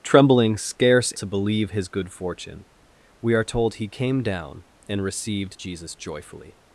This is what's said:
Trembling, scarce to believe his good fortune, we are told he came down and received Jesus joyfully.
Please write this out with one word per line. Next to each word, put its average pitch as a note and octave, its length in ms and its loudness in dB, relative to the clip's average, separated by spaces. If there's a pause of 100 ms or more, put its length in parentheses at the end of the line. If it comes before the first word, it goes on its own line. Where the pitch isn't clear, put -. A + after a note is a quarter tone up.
Trembling, B2 540 6
scarce B2 560 2
to - 140 -10
believe G2+ 440 -2
his F#2+ 180 -4
good F#2+ 220 -6
fortune, E2+ 540 -10 (560)
we A#2 140 2
are A2+ 100 2
told A2+ 300 0
he G#2+ 140 -6
came B2+ 340 -2
down F2+ 400 -6 (260)
and G2+ 140 -2
received G2 580 -6
Jesus E2+ 360 -12
joyfully. - 640 -14 (180)